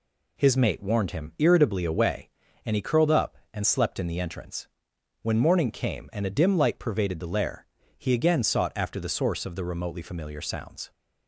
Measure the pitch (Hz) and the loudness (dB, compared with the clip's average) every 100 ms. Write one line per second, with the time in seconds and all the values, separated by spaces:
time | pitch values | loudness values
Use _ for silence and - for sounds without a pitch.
0 | _ _ _ _ 139 127 117 - 98 113 | _ _ _ _ 2 4 2 0 0 0
1 | 95 85 76 - 156 175 139 95 85 82 | 0 -4 -8 0 4 6 4 2 0 2
2 | 107 - - _ _ _ - 107 - 156 | 0 -2 -14 _ _ _ -2 -2 2 2
3 | 151 151 - - _ 104 104 - 117 - | 4 2 0 -8 _ -4 -2 0 0 0
4 | 87 85 87 - - - - _ _ _ | -2 -2 -4 -8 -12 -14 -14 _ _ _
5 | _ _ 117 110 147 185 127 - 110 67 | _ _ 0 2 4 4 2 -2 -6 -6
6 | - 107 101 101 185 185 131 - - 101 | -8 -4 -2 2 2 4 2 0 -4 0
7 | 101 82 85 101 78 - _ _ _ _ | 0 -2 -2 -2 -2 -4 _ _ _ _
8 | 131 123 160 165 113 117 87 - 92 101 | -2 2 2 2 0 0 -2 -2 -4 -4
9 | 85 - 127 90 - 87 87 85 87 85 | -6 -2 -2 -2 -6 -6 -4 -4 -4 -6
10 | - 87 76 73 - 78 - - - _ | -8 -8 -6 -8 -8 -8 -10 -14 -16 _
11 | _ _ | _ _